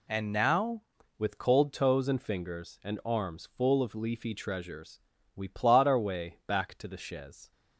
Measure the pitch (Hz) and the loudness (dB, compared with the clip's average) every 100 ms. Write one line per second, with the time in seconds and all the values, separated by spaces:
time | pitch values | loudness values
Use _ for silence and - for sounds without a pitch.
0 | - 110 107 104 123 170 233 226 _ _ | -4 -4 -2 0 2 2 -2 -6 _ _
1 | _ _ 107 - - 131 147 - 135 131 | _ _ -4 -2 4 4 4 2 2 2
2 | 131 135 - 95 87 85 87 - 98 104 | 0 -2 -2 -4 -4 -8 -10 -12 -8 -6
3 | 113 113 92 82 - - 127 139 120 110 | -2 -2 -2 -8 -16 -2 2 2 0 -4
4 | 113 117 117 104 - 95 87 78 80 - | -6 -4 -6 -6 -6 -6 -8 -12 -14 -20
5 | _ _ _ - 98 - 120 123 139 131 | _ _ _ -10 -10 2 6 6 6 2
6 | 104 92 85 - - 101 92 - 95 90 | 0 -4 -6 -10 -2 -2 -2 -10 -12 -12
7 | - 82 71 - - _ _ | -10 -12 -12 -20 -20 _ _